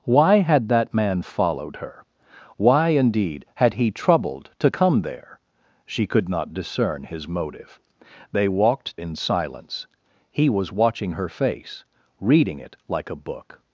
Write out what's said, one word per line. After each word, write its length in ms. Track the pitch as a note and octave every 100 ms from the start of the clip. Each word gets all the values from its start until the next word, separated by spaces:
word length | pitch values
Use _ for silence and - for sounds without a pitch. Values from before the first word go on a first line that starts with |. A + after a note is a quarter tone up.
Why 340 | - B2+ E3 G#3
had 300 | D#3+ D3 A2
that 240 | A#2 A2+
man 280 | A2 G#2 F#2
followed 560 | - - F2+ C#2+ D#2 -
her? 260 | - - _ _ _ - - -
Why, 320 | G#2+ C#3 E3
indeed, 560 | D3+ B2+ G#2+ F#2 D2 -
had 200 | - B2
he 160 | A2 A#2
troubled 580 | - - D#3+ E2+ C2+ - _
to 120 | C#3+
come 320 | - F#3 C3
there? 380 | D#2 B1+ - - _ _ _ _
She 220 | _ - G#2
could 220 | A#2 F2+
not 240 | F2 D2
discern 500 | E2+ F2 - G#2 C#2+
his 240 | C#2 E2 D2+
motive. 540 | F2 D#2 B1 - - _ _ - - -
They 160 | G2+ G2+
walked 520 | F#2+ A2 C3 -
in 200 | - E2+
silence. 720 | D#2 - F#2 D#2 B1+ E2 - - _ _ _ _
He 180 | - D3
was 220 | G2 F#2
watching 420 | F#2+ A2+ - F#2+
her 160 | D#2+ F2+
face, 540 | - C3 A#1+ - - _ _ _ _
reading 400 | G2 D#3 G#2+ C#2+
it 180 | A1+ - -
like 200 | E2 -
a 60 |
book. 460 | D2+ D2 C2+ _ - _